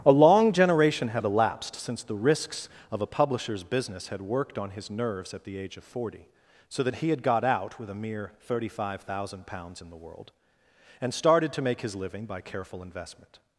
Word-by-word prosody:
A 140 - +10
long 185 +11 +9
generation 155 - +5
had 115 0 -2
elapsed 110 +2 +1
since 120 -2 -6
the 110 - -7
risks 155 +8 +1 0.2
of 110 -2 -4
a - - -2
publisher's 125 -8 0
business 105 -2 -4
had 100 - -8
worked 120 +9 -3
on 100 -1 -5
his 100 0 -11
nerves 105 -3 -5
at 95 - -12
the 100 -1 -10
age 95 -1 -10
of - - -17
forty, 110 -7 -9 0.4
so - - -2
that 130 -2 -1
he 160 +9 -2
had 155 -5 +1
got 115 0 +2
out 130 - 0
with 115 - -11
a 100 - -10
mere 105 -1 -8
thirty 115 -3 -4
five 100 -3 -6
thousand 100 0 -8
pounds 90 0 -12
in 85 - -18
the 85 - -18
world, 80 0 -17 0.7
and 125 0 -2
started 160 -1 +5
to 155 -3 -4
make 125 -2 -1
his 110 -5 -6
living 95 +3 -8
by 95 -4 -9
careful 95 0 -11
investment. 90 -1 -14
110 Hz, 210 wpm, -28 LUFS, 100-130 Hz, 0.7 s, A